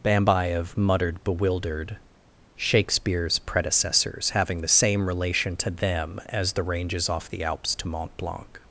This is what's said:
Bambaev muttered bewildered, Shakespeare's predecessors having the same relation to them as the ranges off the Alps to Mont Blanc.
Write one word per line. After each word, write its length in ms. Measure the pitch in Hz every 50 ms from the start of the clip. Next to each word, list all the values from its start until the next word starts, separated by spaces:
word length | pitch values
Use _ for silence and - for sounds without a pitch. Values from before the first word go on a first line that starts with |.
| -
Bambaev 720 | 107 104 101 101 101 95 92 90 87 87 85 85 87 -
muttered 480 | 104 101 98 95 92 90 85 82 87 -
bewildered, 720 | 104 90 87 98 95 90 90 85 85 78 78 80 107 107 - - - _ _ _ _ _ _ - _ _
Shakespeare's 840 | - - - - 110 101 - - - - 101 90 87 85 80 - -
predecessors 920 | - - - 87 - 76 - - - - - - - - - - - -
having 300 | - 104 92 - 90 85
the 60 | 82
same 400 | 82 - - 120 107 101 101 98
relation 480 | 92 90 90 90 90 90 - - 98 90
to 140 | - - -
them 480 | 85 - - 95 90 82 80 80 92 - -
as 260 | - - 107 92 92 -
the 100 | - 87
ranges 460 | 90 87 85 87 85 90 87 82 -
off 200 | 85 82 - -
the 140 | - 87 82
Alps 320 | 80 78 - - - -
to 100 | - -
Mont 280 | 87 80 80 80 78 -
Blanc. 420 | - 90 85 87 87 - - - - - -